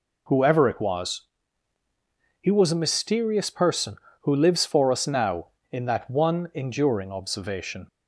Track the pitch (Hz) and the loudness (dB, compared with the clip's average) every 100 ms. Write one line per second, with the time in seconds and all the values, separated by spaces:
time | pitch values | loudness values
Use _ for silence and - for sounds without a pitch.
0 | _ _ - 135 135 - 123 - 104 90 | _ _ 0 4 4 6 4 2 -4 -4
1 | 90 - _ _ _ _ _ _ _ _ | -6 -10 _ _ _ _ _ _ _ _
2 | _ _ _ _ 185 208 175 165 156 - | _ _ _ _ 2 4 4 2 -2 -4
3 | - 220 220 214 - - 175 - - 98 | -2 -2 0 -2 -4 0 0 0 -6 -10
4 | _ _ - 143 165 170 - 151 135 123 | _ _ -2 2 2 2 0 2 2 0
5 | - 135 104 87 - _ _ 131 123 110 | -2 -2 -2 -2 -8 _ _ -8 -4 -4
6 | - 127 160 170 175 160 131 117 143 107 | -2 0 0 0 -6 -8 -6 0 0 0
7 | 95 95 95 - 92 95 - 95 90 _ | -6 -10 -8 -8 -6 -8 -8 -12 -16 _